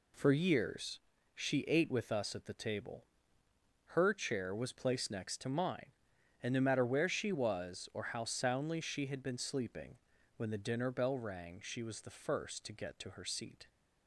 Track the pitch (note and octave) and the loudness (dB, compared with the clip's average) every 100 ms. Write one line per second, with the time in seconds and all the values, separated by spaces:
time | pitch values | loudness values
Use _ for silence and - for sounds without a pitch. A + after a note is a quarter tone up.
0 | _ - C#3+ C#3 F3+ C#3 F#2 - - - | _ 2 4 4 4 2 2 -4 -10 -10
1 | _ _ _ - - C#3+ - D3+ E3 B2 | _ _ _ -6 0 0 4 4 4 0
2 | - G#2+ G2 G2+ - G#2 A2+ G#2 - - | 0 -2 -2 -6 -8 -6 -2 -2 -4 -12
3 | _ _ _ _ _ _ _ _ _ - | _ _ _ _ _ _ _ _ _ 4
4 | F#3+ G#3 - G#2 F#2 G#2 B2 - C3 B2+ | 4 2 -2 -2 0 -2 -4 0 0 0
5 | - G2 F#2 - C3 C#3+ F3+ A2+ - _ | -2 -4 -6 -6 -2 0 0 -4 -12 _
6 | _ _ _ _ B2 C3 C3+ C3 A#2+ C3+ | _ _ _ _ 2 4 6 6 6 4
7 | F3 - G#3 E3+ A#2 F2+ F2+ F2+ - G#2 | 4 2 0 2 2 2 -2 -8 -8 -6
8 | G#2 A#2+ A2+ - B2+ B2+ D#3 E3 - - | -4 -4 -4 0 2 2 0 -2 -2 -4
9 | C3+ C#3 C3 B2 - C#3 A2+ E2 C2 - | -2 -2 -4 -4 -2 -2 -2 -6 -12 -16
10 | _ _ _ - A2+ G#2+ G#2 A#2 B2+ B2+ | _ _ _ -4 -2 -2 -2 0 0 2
11 | B2+ C3+ A2 F2+ E2+ F2 - B2 A2+ G#2 | 2 2 -2 -4 -8 -10 -8 -6 -6 -8
12 | - - - B2+ - - - G#2+ F#2 - | -12 -8 -2 -2 -2 -10 -10 -8 -8 -8
13 | G2 F#2 F#2 - - - - _ _ _ | -12 -8 -6 -6 -8 -14 -20 _ _ _